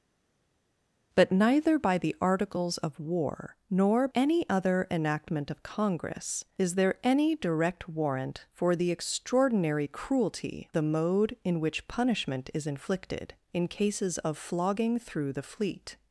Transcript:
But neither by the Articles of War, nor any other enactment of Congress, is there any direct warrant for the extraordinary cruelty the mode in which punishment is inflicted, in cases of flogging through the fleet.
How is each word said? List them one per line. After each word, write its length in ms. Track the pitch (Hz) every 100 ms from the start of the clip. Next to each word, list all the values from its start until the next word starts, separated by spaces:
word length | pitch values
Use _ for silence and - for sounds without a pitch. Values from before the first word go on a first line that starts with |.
| _ _ _ _ _ _ _ _ _ _ _
But 160 | - 180
neither 480 | 185 220 285 320 311
by 200 | 196 180
the 160 | 160 -
Articles 580 | 180 185 202 180 175 170
of 200 | 160 -
War, 580 | 151 175 143 - - - _
nor 400 | 185 196 226 269
any 340 | 240 277 339 -
other 360 | 190 185 185 185
enactment 580 | 170 156 151 - 156 143
of 140 | 151
Congress, 800 | - - 208 180 - - - - - -
is 160 | 185
there 220 | 185 190 -
any 340 | 247 269 311 311
direct 520 | 180 160 165 180 -
warrant 580 | 156 151 131 135 - -
for 240 | - 175 170
the 160 | 175
extraordinary 960 | 165 - - - 254 269 220 160 151 147
cruelty 840 | - - 269 190 - - - -
the 100 | 170
mode 540 | 151 160 165 190 220 247
in 140 | 180 170
which 300 | 156 - -
punishment 600 | - 247 214 - 131 131
is 120 | 160 147
inflicted, 680 | 139 - 190 - - - - _
in 140 | 175 175
cases 520 | - 208 208 190 165
of 200 | 160 151
flogging 600 | - 170 180 208 226 240
through 340 | - 165 139
the 100 | 139
fleet. 540 | - - 202 - - - _